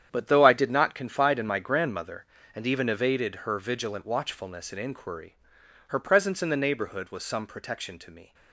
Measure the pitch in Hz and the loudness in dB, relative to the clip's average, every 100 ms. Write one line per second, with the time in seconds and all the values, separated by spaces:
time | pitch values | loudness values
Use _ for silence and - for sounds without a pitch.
0 | _ 123 - 143 139 123 127 135 156 - | _ -6 4 8 10 8 2 2 0 -2
1 | 127 - 143 135 110 98 95 143 165 92 | -6 2 2 2 0 -4 0 0 0 -4
2 | 85 87 _ _ - 113 120 135 123 104 | -8 -14 _ _ -16 -6 -2 0 0 0
3 | 127 131 113 - - 104 101 123 117 101 | 0 0 -2 -6 -6 -4 -4 -4 -4 -8
4 | 101 120 147 - 95 90 - 98 127 127 | -4 -4 -4 -10 -12 -10 -10 -8 -8 -10
5 | - 85 85 _ _ _ _ - _ 135 | -10 -12 -14 _ _ _ _ -20 _ -6
6 | - 196 196 185 170 143 139 135 104 98 | 4 4 4 -4 -2 0 0 -2 -4 -6
7 | 92 92 - 120 104 107 - 113 - 85 | -8 -10 -6 -6 -6 -12 -10 -10 -10 -14
8 | - 82 85 _ _ | -18 -20 -20 _ _